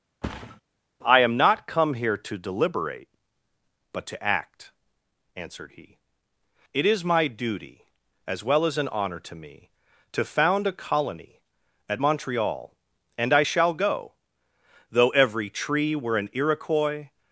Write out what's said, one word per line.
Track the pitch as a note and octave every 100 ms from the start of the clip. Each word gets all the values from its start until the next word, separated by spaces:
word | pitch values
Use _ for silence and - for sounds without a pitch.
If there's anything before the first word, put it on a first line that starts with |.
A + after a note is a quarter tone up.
| _ _ - - - - _ _ _ _
"I | A#2+ B2+
am | A#2+ A#2+
not | E3 A3 -
come | E3 D#3 A#2+
here | A#2 G2+
to | - G2+
deliberate, | F#2+ F#2+ D#3+ G#2+ D#2 B1+ B1+ _ _ _ _ _ _ _ _
but | F#2 -
to | -
act," | G#2 F#2+ - _ - _ _ _ _ _ _ F#2
answered | D#2+ - D2+
he; | - D#2+ _ _ _ _ _ _ _ _
"it | C3 F3
is | G#3+
my | F3 E3 D#3
duty, | G#2+ A#2 F#2+ D2 - _ _ _ _ -
as | F#2
well | G#2 D3 E3
as | C#3+
an | C#3
honor | G#2+ G2 E2+
to | - E2
me, | D2+ D2 - _ _ _ _
to | -
found | A2 - D#3+ G3 G3+
a |
colony | F#3 - D3+ C3+ E2+ - _ _ _ _ _ -
at | G#2+
Montreal, | C#3+ D3+ - A#2+ G#2 C#2 - _ _ _ _ -
and | A#2+
I | D3
shall | D3 F3 E3+
go, | D#3+ G3+ D2+ G1+ _ _ _ _ _ _ - _
though | A#2 B2
every | C#3 B2+ A2 G#2
tree | - - D3 D3+
were | D3+ A#2 A2
an | G2+
Iroquois!" | B2+ D3+ D3+ - D#3 D3 D3 D3 _ _